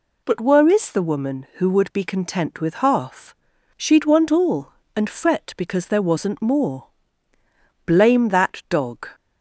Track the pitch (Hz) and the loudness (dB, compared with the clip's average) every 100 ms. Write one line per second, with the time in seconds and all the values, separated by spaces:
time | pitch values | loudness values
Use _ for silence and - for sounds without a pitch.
0 | _ _ - 240 233 285 302 415 - 208 | _ _ -6 -2 4 4 6 2 0 -4
1 | 165 147 135 135 131 - 185 190 190 202 | -2 -4 -4 -8 -12 -4 0 2 0 -4
2 | 180 190 180 190 156 - 160 - 269 220 | -4 -6 -4 -4 -4 -4 -8 0 0 0
3 | 127 - - _ _ _ _ _ - 311 | -4 -16 -20 _ _ _ _ _ 0 2
4 | 302 311 320 311 359 156 143 _ _ - | 4 2 4 2 2 -2 -6 _ _ -4
5 | 214 - 330 302 - - 180 185 - 214 | -4 -2 -2 -2 -6 -10 -6 -6 -2 -2
6 | 180 160 196 202 226 294 196 131 - _ | 0 -2 -2 -4 -2 0 -2 -6 -14 _
7 | _ _ _ _ _ _ _ _ - 170 | _ _ _ _ _ _ _ _ 0 4
8 | 220 247 233 185 185 - _ 165 123 120 | 4 4 2 0 0 -4 _ -4 -4 -10
9 | - - _ _ | -18 -20 _ _